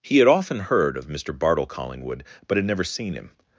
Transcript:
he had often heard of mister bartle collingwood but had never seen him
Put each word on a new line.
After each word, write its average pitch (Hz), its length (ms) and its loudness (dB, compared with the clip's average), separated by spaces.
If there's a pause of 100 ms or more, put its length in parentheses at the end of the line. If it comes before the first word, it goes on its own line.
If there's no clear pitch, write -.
he 139 140 2
had 123 100 8
often 151 340 2
heard 78 360 0
of 67 100 -12
mister 76 240 -8
bartle 76 360 0
collingwood 65 580 -10 (240)
but 98 80 0
had 101 80 0
never 98 200 -2
seen 104 280 -8
him 55 200 -12 (260)